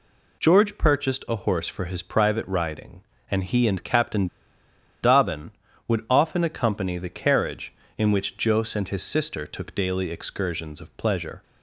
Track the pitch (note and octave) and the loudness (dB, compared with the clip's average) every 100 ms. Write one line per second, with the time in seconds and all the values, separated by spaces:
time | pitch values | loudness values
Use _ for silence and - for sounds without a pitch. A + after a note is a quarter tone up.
0 | _ _ _ _ D#3 F#3 G#3 - D#3 C#3+ | _ _ _ _ 4 6 4 2 2 2
1 | - B2+ - A2+ - F2 - - F2 F#2 | 0 -4 -4 -2 0 0 -2 -6 -6 -6
2 | - A2 G#2+ G#2+ - F#2 E2 D#2 - F#2 | -2 2 2 0 -2 -2 -2 -6 -14 -20
3 | _ _ _ F#2+ F#2 B2 A#2 F#2+ - A#2+ | _ _ _ -2 0 2 2 0 0 0
4 | A#2 G#2+ F#2 _ _ _ _ _ _ _ | 2 0 -2 _ _ _ _ _ _ _
5 | A#2 C3+ A2 D2+ D2+ _ _ _ - A2+ | 4 4 2 -4 -10 _ _ _ -2 -2
6 | - B2+ D#3+ F3 E3 - A#2 G#2 F#2+ F2 | 4 2 2 0 -2 0 -2 0 -2 -4
7 | F2 - C#3+ C3+ E2 C#2+ - _ _ - | -6 -2 0 2 0 -6 -14 _ _ 0
8 | G#2+ G2+ - - A2+ G#2+ A2 G#2+ G2 F#2+ | 2 2 0 -4 0 0 0 -4 -4 -4
9 | - D#3 D3 - D2+ - F2 - F#2 F#2 | -2 -2 -2 -6 -8 -8 -6 -2 -2 -2
10 | F2+ E2+ - - F#2 E2+ D#2+ D2+ - - | -4 -4 -8 -4 -4 -4 -8 -12 -14 -4
11 | A2+ F#2+ E2 - _ _ | -2 -2 -4 -12 _ _